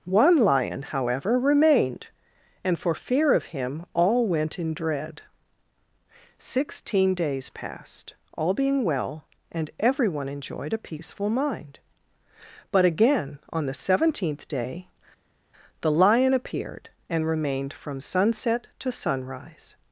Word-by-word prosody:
One 225 - +6
lion, 140 - +3
however, 135 - 0
remained, 285 - +4 0.6
and 180 -3 0
for 170 -3 0
fear 280 - +2
of - - -1
him 140 +4 -4
all 220 +8 +3
went 155 -5 0
in 165 -2 -2
dread; 155 -1 -4 1.2
Sixteen 200 -8 0
days 145 -7 -2
passed, - - -7 0.2
all 175 +5 0
being 275 +1 +1
well, 155 - -2 0.3
and 160 -2 -4
everyone 220 - +1
enjoyed 140 +3 -6
a 225 - -3
peaceful 165 +6 -5
mind; 240 - -2 0.9
But 190 -2 +5
again, 180 - +3
on 160 -3 -2
the 135 - -3
seventeenth 185 - 0
day, 145 +6 -5 1.0
the 155 - +2
lion 225 +11 +5
appeared 255 - -4 0.2
and 165 -2 0
remained 140 -3 -2
from 140 -3 -8
sunset 225 - 0
to 255 - -3
sunrise. 130 - -5
170 Hz, 120 wpm, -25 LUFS, 145-230 Hz, 1.2 s, One